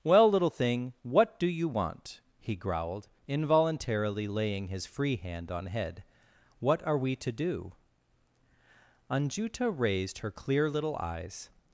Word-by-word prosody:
"Well, 200 Hz, +7 st, +10 dB
little 190 Hz, -5 st, +4 dB
thing, 125 Hz, -2 st, -1 dB
what 220 Hz, -, +4 dB
do 175 Hz, -, +2 dB
you 170 Hz, -1 st, 0 dB
want?" 110 Hz, -8 st, -4 dB, 0.2 s
he 110 Hz, -, -5 dB
growled, 90 Hz, +2 st, -4 dB, 0.2 s
involuntarily 140 Hz, -9 st, +2 dB
laying 100 Hz, -2 st, -2 dB
his 95 Hz, -1 st, -5 dB
free 140 Hz, -3 st, -1 dB
hand 85 Hz, -1 st, -9 dB
on 90 Hz, +1 st, -5 dB
head. 110 Hz, +3 st, -5 dB, 0.6 s
"What 150 Hz, +7 st, +3 dB
are 150 Hz, -1 st, +2 dB
we 130 Hz, -1 st, 0 dB
to 125 Hz, 0 st, -4 dB
do?" 160 Hz, +10 st, -4 dB, 1.4 s
Anjuta 210 Hz, -, -1 dB
raised 95 Hz, -, -1 dB
her 110 Hz, -, -5 dB
clear 140 Hz, +9 st, +1 dB
little 150 Hz, 0 st, -2 dB
eyes. 85 Hz, +2 st, -7 dB
125 Hz, 140 wpm, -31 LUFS, 100-155 Hz, 1.4 s, Well